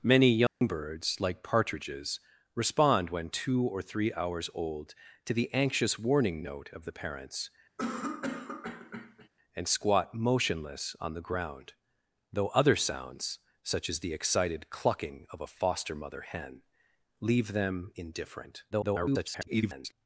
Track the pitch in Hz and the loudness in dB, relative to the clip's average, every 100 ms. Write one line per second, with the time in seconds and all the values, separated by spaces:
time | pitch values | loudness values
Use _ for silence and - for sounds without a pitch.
0 | 113 131 131 113 120 _ 117 80 76 82 | 8 8 8 8 4 _ 0 2 -4 -4
1 | - - 92 92 - 117 107 73 - 69 | -4 0 -2 -2 0 2 2 -4 -8 -8
2 | 71 - _ _ _ - 113 - 147 110 | -8 -8 _ _ _ 0 2 6 6 6
3 | 82 87 82 - - 127 123 95 92 107 | 4 -4 -4 -4 0 2 2 -2 -4 -2
4 | 107 - 87 87 82 - 80 76 76 - | 0 0 -2 -2 -6 -4 -4 -6 -10 -18
5 | - - - 113 123 127 139 - 110 - | -20 -18 -2 0 0 2 2 2 0 0
6 | 113 143 110 80 73 71 - - 80 - | 2 2 2 -2 -8 -10 -12 -12 -12 -8
7 | 87 69 67 - - _ _ - - - | -8 -8 -8 -10 -10 _ _ -8 -6 -4
8 | - - - - - - - - - - | -6 -6 -6 -8 -10 -10 -12 -14 -14 -14
9 | - - - _ _ 82 90 - 104 101 | -14 -20 -20 _ _ -6 0 2 6 4
10 | 85 113 117 127 - 82 73 71 - - | 4 0 2 2 2 -2 -4 -8 -8 -6
11 | 85 82 82 92 82 67 - _ _ _ | -6 -6 -4 -2 -2 -8 -16 _ _ _
12 | _ _ _ 101 101 131 147 - - 67 | _ _ _ -2 2 4 4 4 2 -2
13 | 64 67 - - _ _ - 85 - 80 | -8 -8 -8 -8 _ _ -4 -2 -2 -4
14 | 90 78 - 101 90 78 - - 120 - | -4 -2 2 2 2 -2 -8 0 0 0
15 | 73 69 - 78 73 - 92 87 - 76 | -6 -10 -16 -12 -12 -2 0 0 -4 -6
16 | 71 69 - 87 67 65 _ _ _ _ | -8 -10 -10 -10 -10 -14 _ _ _ _
17 | _ _ 110 120 107 101 95 92 92 - | _ _ 2 2 2 0 0 -2 -6 -10
18 | 85 80 80 - - - - 107 101 101 | -8 -8 -8 -10 -14 -18 -4 -2 0 0
19 | 139 135 - - - 110 202 139 135 _ | 0 0 -2 -8 -2 0 0 -4 -14 _